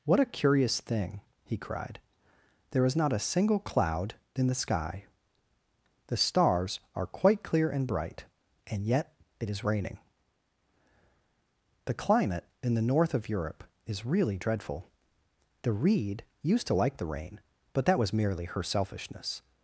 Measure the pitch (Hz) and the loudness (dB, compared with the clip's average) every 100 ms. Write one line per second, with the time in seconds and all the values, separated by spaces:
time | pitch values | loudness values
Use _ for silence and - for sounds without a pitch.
0 | - 208 254 - 143 139 123 - - 113 | 4 4 2 2 4 4 4 0 -2 -2
1 | 95 98 _ _ _ 107 - - - - | -2 -6 _ _ _ -6 -4 -6 -6 -12
2 | _ _ _ _ _ _ _ 131 127 143 | _ _ _ _ _ _ _ 2 2 2
3 | 151 107 - 175 208 208 - - 85 80 | 2 0 0 0 2 0 0 2 2 0
4 | 104 - _ - 127 127 - 92 78 98 | -4 -8 _ -2 0 0 -2 -2 -2 -8
5 | - _ _ _ _ _ _ _ _ _ | -14 _ _ _ _ _ _ _ _ _
6 | - 117 - 185 156 90 92 - _ - | -6 -2 0 4 4 4 0 -8 _ -8
7 | 92 - 190 214 - 160 160 139 127 90 | -6 2 4 4 0 0 0 0 -2 -2
8 | 80 - - _ _ _ - 104 104 127 | -4 -10 -20 _ _ _ -8 -4 0 0
9 | - _ _ _ 107 101 110 107 87 - | 0 _ _ _ -6 -2 0 0 -4 -10
10 | _ _ _ _ _ _ _ _ _ _ | _ _ _ _ _ _ _ _ _ _
11 | _ _ _ _ _ _ _ _ - 120 | _ _ _ _ _ _ _ _ -6 -4
12 | - 226 139 87 _ _ 123 113 113 139 | 2 2 2 -2 _ _ 0 2 2 2
13 | 165 120 107 104 78 - - _ - 98 | 2 0 -2 -4 -4 -8 -20 _ -8 -8
14 | 113 190 143 95 113 110 - 73 - _ | -2 0 0 0 -2 -2 -4 -10 -12 _
15 | _ _ _ _ _ _ 123 104 160 214 | _ _ _ _ _ _ -2 2 2 2
16 | 101 104 - _ 147 233 - 92 120 - | 0 -6 -12 _ 0 0 2 2 2 0
17 | 80 73 82 101 _ _ _ - 131 185 | -6 -6 -8 -14 _ _ _ 0 2 2
18 | 104 107 104 85 87 98 85 101 95 - | 2 2 0 0 -4 -6 -2 -2 -2 -6
19 | - - - - _ _ | -14 -12 -10 -12 _ _